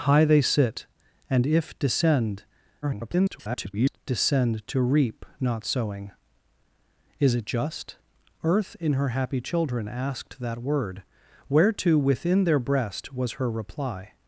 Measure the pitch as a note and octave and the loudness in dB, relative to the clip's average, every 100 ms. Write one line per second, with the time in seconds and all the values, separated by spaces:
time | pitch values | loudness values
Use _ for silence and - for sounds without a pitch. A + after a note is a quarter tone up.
0 | C#3+ D3 D#3 D3+ - - B2 - - _ | 4 4 6 4 4 2 2 -2 -20 _
1 | _ _ _ B2+ C3 D#3+ - - C3 - | _ _ _ 0 2 0 -2 -4 -4 0
2 | E3 C#3+ A2 G2+ _ _ _ _ C#3+ G#2 | 2 2 0 -4 _ _ _ _ -6 -4
3 | A2+ F3+ F#3+ - - - - G2+ B2+ _ | -2 0 0 -2 -8 -6 -6 0 0 _
4 | - A#2+ - C#3 A#2+ A2 - C3+ B2 D3 | -6 -2 0 2 2 -2 -4 -2 2 2
5 | B2 - - _ B2+ A2+ - C3+ A2 G2+ | 2 -2 -20 _ -2 -2 -4 -4 -4 -6
6 | G2 _ _ _ _ _ _ _ _ _ | -10 _ _ _ _ _ _ _ _ _
7 | _ _ C#3 A#2+ G#2 A#2+ C#3+ - - - | _ _ 2 2 -2 -4 -4 -6 -14 -18
8 | _ _ _ _ D#3+ G3 G3 - D#3+ C3+ | _ _ _ _ 0 0 -2 -4 -2 0
9 | C#3 B2 C3 B2+ - E3+ D#3 A#2+ G#2+ A#2+ | 0 -2 -2 -4 -2 -2 -2 -2 -4 -4
10 | C3+ C3 - - B2 A#2 B2 D3 G2+ F#2 | -6 -6 -12 -8 -8 -6 -2 -2 -2 -8
11 | - _ _ - - C#3+ G3+ G#3+ F3 D#3 | -16 _ _ -20 0 4 4 2 2 4
12 | C#3 C3 E3+ F#3+ F3+ D3 B2 C#3 G#2+ - | 4 2 2 2 4 2 2 0 -2 -6
13 | - B2+ B2 - B2+ A2+ G2+ - C3+ F#2 | -10 -4 -4 -2 -4 -2 -6 -6 -6 -6
14 | F#2 _ | -12 _